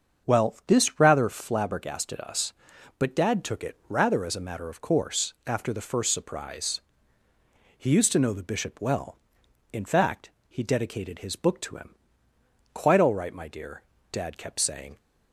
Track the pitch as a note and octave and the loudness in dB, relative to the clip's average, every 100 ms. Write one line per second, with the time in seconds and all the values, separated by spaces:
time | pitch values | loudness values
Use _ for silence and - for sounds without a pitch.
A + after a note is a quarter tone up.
0 | _ _ - A#2+ A2+ - - A#3+ - - | _ _ 2 4 4 -4 2 4 4 6
1 | D3+ C#3+ A2 - - A2+ G2+ F#2 D2 C#2+ | 6 8 2 -4 -4 -2 -2 -4 -6 -8
2 | - - - - - _ _ - - _ | -8 -8 -8 -6 -6 _ _ -20 -20 _
3 | C3 - F3+ A3+ - G#2 - - _ G#2+ | -2 2 2 2 -2 -6 -6 -10 _ 2
4 | G#3+ D#3 E2+ F#2 F2+ E2+ E2+ D#2 - D#3+ | 2 2 -2 -6 -6 -8 -10 -12 0 0
5 | - - - _ - A2+ - G#2+ - B2 | 2 -4 -4 _ -6 -4 -4 -6 -4 -2
6 | A2 - - D2+ C#2 C#2+ - - _ _ | 0 -2 -4 -10 -10 -8 -6 -8 _ _
7 | _ _ _ _ _ _ _ _ C3 E3 | _ _ _ _ _ _ _ _ 2 4
8 | - F3 B2+ G2 F2+ G#2 - - A2 C3 | 4 4 2 0 -6 -6 -6 -4 -2 -2
9 | - - _ _ _ _ _ A#2 G2 E3 | -4 -18 _ _ _ _ _ -8 0 2
10 | E3+ - - _ _ - A#2 B2 A2+ A2+ | 2 -2 -16 _ _ -8 -2 -2 -2 -6
11 | F#2 F2 G2+ - F3 F#3 - - - _ | -8 -10 -10 -2 -2 -2 -12 -14 -16 _
12 | _ _ _ _ _ _ _ - D3 F#3+ | _ _ _ _ _ _ _ 0 4 6
13 | D#3 G2+ F2 F2+ D#2+ D#2+ C#2+ D#2 _ _ | 6 2 -6 -10 -12 -12 -12 -14 _ _
14 | _ G#2 E2+ D#2 - - - C#2+ C#2 - | _ -8 -8 -8 -10 -4 -4 -4 -14 -20
15 | _ _ _ | _ _ _